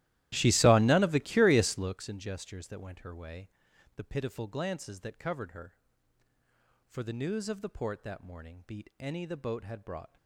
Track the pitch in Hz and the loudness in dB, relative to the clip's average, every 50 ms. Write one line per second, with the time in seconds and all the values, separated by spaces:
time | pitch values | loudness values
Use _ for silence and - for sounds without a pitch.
0 | _ _ _ _ _ _ - - - 123 - - - 120 113 110 110 117 143 185 | _ _ _ _ _ _ -4 2 4 4 6 8 8 10 10 10 8 6 6 6
1 | 202 175 156 139 - - - 226 226 196 147 117 98 - - - 95 92 92 - | 4 4 2 0 -2 2 4 6 8 8 8 8 6 4 -2 -4 -4 -6 -6 -8
2 | - - 104 95 95 107 95 90 - - 104 92 85 - 104 95 95 92 92 - | -10 -12 -12 -10 -8 -8 -8 -8 -10 -12 -12 -14 -12 -12 -14 -14 -12 -14 -14 -14
3 | - 90 87 85 85 80 82 90 95 _ _ _ _ _ _ _ _ _ _ - | -14 -14 -14 -12 -12 -12 -12 -14 -14 _ _ _ _ _ _ _ _ _ _ -14
4 | 104 _ - 139 135 123 - - 117 104 - 135 170 190 185 151 - - 101 92 | -12 _ -6 -4 -4 -4 -6 -8 -10 -8 -6 -6 -4 -4 -6 -6 -8 -12 -14 -10
5 | - 113 - _ - 165 175 139 110 85 - 87 85 92 _ _ _ _ _ _ | -12 -12 -12 _ -6 -6 -6 -6 -8 -10 -10 -14 -16 -16 _ _ _ _ _ _
6 | _ _ _ _ _ _ _ _ _ _ _ _ _ _ _ _ _ _ - 131 | _ _ _ _ _ _ _ _ _ _ _ _ _ _ _ _ _ _ -12 -10
7 | 120 110 113 120 135 170 208 220 202 208 214 196 202 202 _ - 123 107 104 - | -8 -8 -6 -6 -6 -4 -4 -6 -6 -6 -8 -8 -10 -12 _ -6 -6 -6 -6 -8
8 | - 107 95 - 90 90 87 82 80 82 85 92 90 - 110 104 101 - _ _ | -10 -12 -12 -12 -12 -14 -14 -14 -14 -16 -18 -20 -14 -12 -12 -12 -12 -16 _ _
9 | 131 139 156 175 175 160 170 147 135 120 113 117 104 101 117 110 101 - 90 80 | -10 -8 -8 -8 -8 -8 -10 -8 -4 -6 -6 -4 -6 -10 -12 -12 -10 -10 -10 -10
10 | 85 - _ _ _ | -12 -16 _ _ _